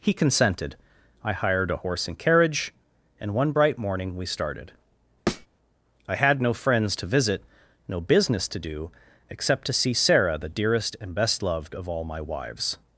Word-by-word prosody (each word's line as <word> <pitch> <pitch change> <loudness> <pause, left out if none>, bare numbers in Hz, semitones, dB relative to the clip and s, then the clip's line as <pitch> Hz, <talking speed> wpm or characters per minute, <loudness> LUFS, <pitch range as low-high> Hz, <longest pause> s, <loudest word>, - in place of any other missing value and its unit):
He 205 - +2
consented; 130 - +2 0.5
I - - -1
hired 95 -1 0
a - - -1
horse 90 -1 -3
and 85 -2 -9
carriage, 165 - +4 0.5
and 105 0 -6
one 140 +5 +2
bright 150 -3 +4
morning 95 -4 -5
we 90 - -7
started. 85 - -5 1.4
I - - -2
had 140 0 +4
no 120 -1 +2
friends 110 -6 +1
to - - -6
visit, 125 -9 +2 0.5
no 90 -3 -4
business 110 - +3
to - - -7
do, 80 0 -8 0.4
except - - -1
to - - -1
see 125 - +3
Sarah 115 -9 +5
the 75 +1 -9
dearest 110 +6 0
and 90 -4 -10
best - - +1
loved 80 -1 -4
of 90 -1 -10
all 80 -1 -5
my 80 0 -8
wives. 80 +1 -5
100 Hz, 170 wpm, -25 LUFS, 85-130 Hz, 1.4 s, Sarah